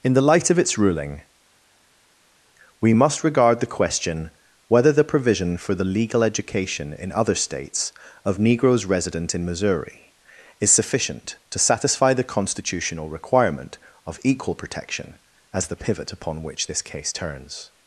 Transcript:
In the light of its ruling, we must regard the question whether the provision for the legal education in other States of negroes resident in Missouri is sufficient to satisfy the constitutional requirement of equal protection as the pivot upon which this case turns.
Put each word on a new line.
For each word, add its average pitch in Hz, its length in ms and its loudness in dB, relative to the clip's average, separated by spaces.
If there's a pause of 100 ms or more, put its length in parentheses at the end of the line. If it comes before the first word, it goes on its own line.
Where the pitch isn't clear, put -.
In 127 100 4
the 135 140 6
light 160 220 4
of 170 80 4
its - 220 0
ruling, 78 420 0 (1600)
we 113 120 6
must 135 320 4
regard 123 380 4
the - 120 -4
question 82 580 -2 (360)
whether 123 240 6
the 147 140 4
provision 98 520 0
for - 160 -4
the 92 120 -2
legal 110 360 0
education 98 720 -2
in 95 200 -10
other 104 220 2
States - 580 -6 (320)
of 98 140 0
negroes 117 440 4
resident 87 500 -2
in 87 120 -4
Missouri 87 680 -4 (440)
is 202 100 0
sufficient - 680 -2 (140)
to - 80 -8
satisfy 131 540 2
the 123 140 0
constitutional 82 800 -4
requirement 78 680 0 (280)
of 80 200 -10
equal 131 300 0
protection - 600 -12 (360)
as 95 140 -2
the 87 100 -8
pivot - 340 -4
upon 78 320 -8
which 76 220 -8
this - 160 -6
case - 320 -10
turns. 69 600 -12 (140)